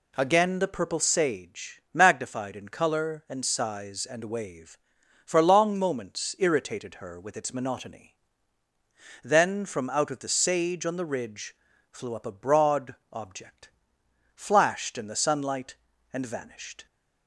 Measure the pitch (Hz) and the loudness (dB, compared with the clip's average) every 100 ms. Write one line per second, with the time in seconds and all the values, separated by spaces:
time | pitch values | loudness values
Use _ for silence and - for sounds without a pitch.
0 | _ - 135 165 180 185 190 - 170 160 | _ -4 2 4 4 0 -2 -2 -2 0
1 | - 180 147 98 87 - - - _ 151 | 0 2 0 -2 -12 -16 -16 -18 _ 6
2 | 185 139 123 117 101 101 101 - 165 156 | 6 6 -4 -8 -8 -12 -14 -2 0 0
3 | 160 156 _ 135 123 - 113 104 101 98 | -4 -8 _ -6 -4 -2 -2 -4 -10 -10
4 | - 123 110 117 101 85 82 - _ _ | -10 -10 -6 -6 -6 -12 -20 -20 _ _
5 | _ _ - 165 165 202 214 202 185 131 | _ _ 2 4 8 8 6 0 -2 -2
6 | 95 - - - 180 151 - 110 98 - | -8 -8 -8 0 2 2 0 -8 -8 -12
7 | 92 87 101 110 - 127 131 120 101 80 | -12 -10 -10 -10 -8 -4 -4 -4 -10 -16
8 | - _ _ _ _ _ _ _ _ _ | -20 _ _ _ _ _ _ _ _ _
9 | - - 120 151 180 202 202 151 127 139 | -20 -18 4 4 4 0 -4 -4 -2 0
10 | 147 127 - - - 180 175 180 170 175 | 0 -4 -4 0 2 0 -2 -4 -6 -6
11 | 165 135 117 104 - _ _ _ _ - | -4 -4 -6 -10 -16 _ _ _ _ -12
12 | 123 110 120 98 127 151 151 143 123 - | -8 -8 -10 -8 4 6 6 2 -4 -20
13 | _ 113 101 - - _ - _ _ _ | _ -12 -12 -16 -20 _ -20 _ _ _
14 | _ _ _ _ - 202 143 104 - - | _ _ _ _ 4 6 6 2 -8 -8
15 | 107 104 - 151 139 135 127 - _ _ | -8 -2 0 0 -2 -4 -8 -20 _ _
16 | _ 131 123 110 - - - - - _ | _ -8 -6 -8 -10 -16 -16 -16 -20 _
17 | _ _ | _ _